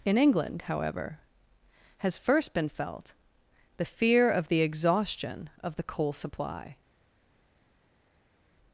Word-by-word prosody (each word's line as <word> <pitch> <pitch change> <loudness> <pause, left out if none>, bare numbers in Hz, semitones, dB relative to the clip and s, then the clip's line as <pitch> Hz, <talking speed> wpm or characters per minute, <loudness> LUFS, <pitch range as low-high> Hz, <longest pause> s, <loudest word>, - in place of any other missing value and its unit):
In 200 +2 +3
England, 285 +2 +4
however, - - -5 0.8
has 190 -4 -1
first 290 +4 +2
been 160 -3 0
felt - - -9 0.6
the 175 - -2
fear 235 +4 +5
of 175 -4 0
the 165 -2 +3
exhaustion 170 +1 0
of 175 -4 -6
the 170 - -5
coal 150 -2 -3
supply. - - -8
175 Hz, 110 wpm, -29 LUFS, 160-230 Hz, 0.8 s, fear